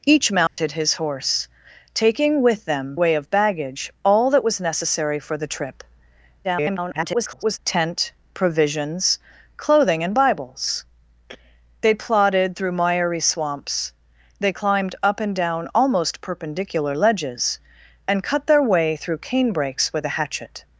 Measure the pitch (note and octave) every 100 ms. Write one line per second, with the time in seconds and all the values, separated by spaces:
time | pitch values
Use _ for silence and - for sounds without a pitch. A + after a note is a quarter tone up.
0 | - D4+ - G3 E3 - D#3 D3+ D#3 -
1 | D#3 C3+ - - - _ - - _ -
2 | A3 A3+ D4 D4+ A#3+ G#3+ - C#3+ C3+ C#3+
3 | E3+ D#3 C#3 G3 G#3+ F3 C3+ C3+ - _
4 | G3 G#3 C4+ C4+ A3+ G#3 F3 D#3 E3 -
5 | D3+ D3 - D3+ D3 - C#3 - - _
6 | _ _ _ _ F#3 F3 D3+ F#3+ F3+ -
7 | E3 A3+ - - G#3+ - - F3+ E3 -
8 | - _ _ - F#3 D#3+ D3+ D3+ D3 F3
9 | - - - - _ - - D4+ A3 D#3+
10 | E3+ A3 C4+ E3 B2+ - - - - _
11 | _ _ _ - _ _ _ _ A3 G#3+
12 | - A3 G3+ F#3+ F#3 F3+ F#3+ F3 F3 F3
13 | F3 E3+ - E3+ D3+ C#3+ - - - _
14 | _ _ _ _ G3 F#3 G3+ G3+ F#3+ -
15 | G3+ G#3 G#3 F#3 E3+ E3 E3+ A#3 C4+ G3
16 | D#3+ - - F3 D#3+ D3+ G3 E3 D3 C#3+
17 | G#3 G3+ C#3+ B2 - - _ - - _
18 | - G3 - C#4+ - D4+ C4 F3+ D#3+ D#3
19 | - D#3+ - C4 B3+ E3 C#3 C3 - D#3
20 | C#3+ D#3 D3+ - A#2 - _